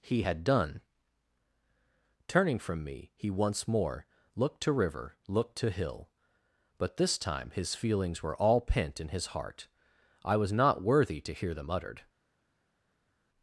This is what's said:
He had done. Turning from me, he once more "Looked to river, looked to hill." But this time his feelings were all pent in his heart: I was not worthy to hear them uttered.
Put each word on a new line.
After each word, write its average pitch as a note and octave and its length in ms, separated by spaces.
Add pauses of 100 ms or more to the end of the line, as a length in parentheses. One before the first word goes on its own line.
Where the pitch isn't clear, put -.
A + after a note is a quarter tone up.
He A#2 220
had E2+ 220
done. E2+ 380 (1500)
Turning E3+ 320
from E2 240
me, C#2 320
he G#2 140
once G2+ 380
more E2+ 380 (300)
"Looked C3 280
to D3+ 80
river, D#2 440 (120)
looked - 300
to A#2 120
hill." D#2 400 (680)
But - 200
this F3 200
time C2 320
his - 260
feelings F#2+ 480
were D#2 120
all A2+ 260
pent D#2+ 380
in E2 100
his - 180
heart: - 400 (560)
I G#2+ 140
was G2+ 140
not A#2+ 300
worthy A2 400
to - 120
hear E2+ 200
them D2 160
uttered. - 340 (1400)